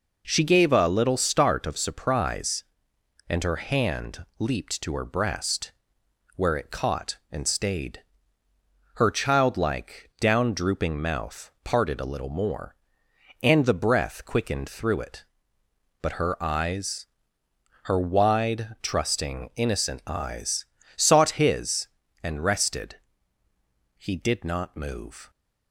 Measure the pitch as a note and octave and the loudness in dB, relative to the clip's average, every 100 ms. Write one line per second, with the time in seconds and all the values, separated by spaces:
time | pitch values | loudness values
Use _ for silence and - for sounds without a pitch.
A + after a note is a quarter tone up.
0 | _ _ - - D#3 F3+ E3+ A#2+ E2+ G2 | _ _ -2 0 6 6 8 6 6 4
1 | B2 B2+ - - C#3 C#2 D#2 - - - | 2 2 0 2 2 2 -4 -6 -8 -4
2 | - C3 C#2+ G#1 - - _ _ _ _ | -2 0 0 -4 -6 -6 _ _ _ _
3 | _ _ - F2 F2 E2 - C#3 A2+ B1+ | _ _ -4 -2 0 -4 -2 0 0 -2
4 | A#1 - - _ G#2+ G#2+ - - - C#2 | -8 -12 -18 _ -2 -2 -4 -8 -4 -6
5 | B1 F2 G2+ - - - - _ _ _ | -4 -2 -2 -2 -4 -6 -8 _ _ _
6 | _ _ _ - F2+ D2+ - - B2+ E2 | _ _ _ 0 0 0 -6 -4 -2 -2
7 | - - _ D#2 - - G2+ F#2 B1+ - | -6 -12 _ -6 -4 -2 -2 -2 -6 -12
8 | _ _ _ _ _ _ _ _ _ - | _ _ _ _ _ _ _ _ _ 2
9 | A2 - - C#3 C3 G2+ D#2 B1+ - - | 2 2 2 4 4 2 0 -2 -8 -20
10 | - _ A2 A2+ B2 F#2+ F2+ G2 E2+ D2+ | -20 _ 4 4 2 0 0 0 0 0
11 | D#2+ C#2+ A1 - - _ - A#2+ F2 C2+ | -2 -2 -6 -14 -20 _ 0 2 2 -2
12 | C2+ C#2+ C2+ D2+ G#2 B1 G1+ _ _ _ | -4 -6 -6 -2 -2 -4 -10 _ _ _
13 | _ _ _ - A#2+ D#3 B2 F#2 G#2+ A#2+ | _ _ _ -2 4 6 4 2 4 2
14 | C2+ - - A#2+ - C#2 C#2 - A2+ F2 | 2 -8 -2 -2 0 -6 -6 -4 0 0
15 | A#1+ - _ _ _ _ _ _ _ _ | -2 -14 _ _ _ _ _ _ _ _
16 | D#2 - E2+ - E2 D2+ E2+ F#2+ F#2+ - | -6 -2 -2 -2 -2 -2 -2 -4 -6 -10
17 | - _ _ _ _ _ _ _ - F#2 | -14 _ _ _ _ _ _ _ -2 0
18 | F2+ F#2+ G#2+ A2 A2+ A2+ A2 A2+ - E2+ | 2 4 4 4 0 -4 -8 -10 -2 -2
19 | - - C#2+ C2 B1+ - A#2+ G2+ - C2 | -2 -4 -4 -6 -10 -2 0 0 -2 -6
20 | - E2+ C2+ A#1 - - - _ _ - | -8 -6 -6 -8 -6 -6 -8 _ _ -2
21 | - D#3 D#3 - D3+ B1+ A#1+ - - _ | 6 6 6 2 2 2 -4 -6 -6 _
22 | _ _ F2 D2+ F2 G2+ - - G#1 - | _ _ -6 -2 0 0 -2 -4 -10 -16
23 | _ _ _ _ _ _ _ _ _ _ | _ _ _ _ _ _ _ _ _ _
24 | - F2+ A#2 A#2 E2 F2 F2+ D#2 D2 A#1+ | -6 -2 -2 -2 -2 -4 -6 -8 -8 -8
25 | A1+ - - _ _ _ _ | -12 -16 -20 _ _ _ _